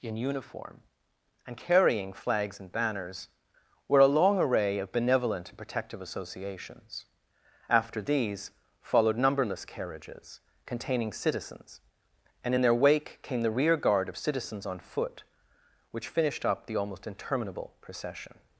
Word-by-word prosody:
In 110 -2 -6
uniform, 135 +2 -6 0.6
and 120 - -10
carrying 120 - +4
flags 100 +1 -2
and 95 -2 -14
banners, 95 -5 -3 0.6
were 140 - +6
a 135 - +11
long 180 +8 +5
array 105 - +2
of 95 -1 -6
Benevolent 120 -6 +1
and - - -22
Protective - - -7
Associations... 95 0 -9 0.7
After 115 -1 +3
these 110 -5 -1 0.3
followed 110 0 +3
numberless 135 -4 +1
carriages, - - -11 0.2
containing 120 -2 -3
citizens, - - -4 0.6
and 125 0 0
in 125 - +3
their 120 -2 +6
wake 145 +4 +4
came 125 -4 -3
the 115 - +2
rear 145 +9 +4
guard 100 - +2
of - - -9
citizens 115 -8 -4
on 95 - -5
foot, - - -5 0.7
which 115 +1 -7
finished 155 -3 0
up - - -1
the 110 - -6
almost 100 -2 -4
interminable - - -5
Procession. - - -10
115 Hz, 135 wpm, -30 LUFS, 100-135 Hz, 0.7 s, a